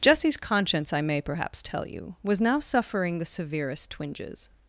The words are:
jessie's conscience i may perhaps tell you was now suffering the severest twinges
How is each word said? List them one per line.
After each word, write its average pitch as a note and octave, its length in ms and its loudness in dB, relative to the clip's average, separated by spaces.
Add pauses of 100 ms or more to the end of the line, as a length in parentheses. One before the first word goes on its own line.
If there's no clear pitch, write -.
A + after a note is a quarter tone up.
jessie's C#4+ 340 6
conscience F#3 580 0
i D3 80 2
may D3 200 0
perhaps - 400 -4
tell - 260 -6
you E2+ 360 -12
was G3+ 180 2
now A#3+ 180 4
suffering F#3 600 0
the E3 60 -2
severest D3+ 680 -4
twinges - 600 -8 (180)